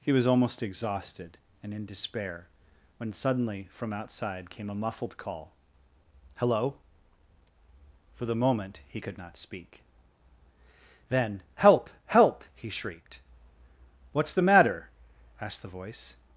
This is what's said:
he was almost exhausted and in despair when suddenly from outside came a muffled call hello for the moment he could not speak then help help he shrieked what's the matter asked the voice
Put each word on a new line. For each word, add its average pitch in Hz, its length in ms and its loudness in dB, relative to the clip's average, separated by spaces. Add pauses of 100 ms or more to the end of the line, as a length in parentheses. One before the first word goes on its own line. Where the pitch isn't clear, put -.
he 147 100 -2
was 127 140 4
almost 127 380 2
exhausted 98 720 -8 (240)
and 104 120 -10
in 104 120 -8
despair 95 640 -8 (500)
when 113 160 -8
suddenly 113 580 -2
from 107 220 -6
outside 101 560 -8
came 104 200 -10
a 101 60 -8
muffled 110 420 -6
call 82 360 -10 (800)
hello 123 400 0 (1400)
for 123 100 -6
the 113 100 -2
moment 113 520 0
he - 120 -10
could 90 200 -8
not 87 180 -14
speak - 480 -16 (1300)
then 110 320 0 (140)
help 196 340 6 (160)
help 208 400 6 (100)
he 110 140 -10
shrieked - 500 -12 (920)
what's 147 200 0
the 190 100 2
matter 170 480 6 (500)
asked - 240 -8
the 98 40 -12
voice 92 500 -12 (180)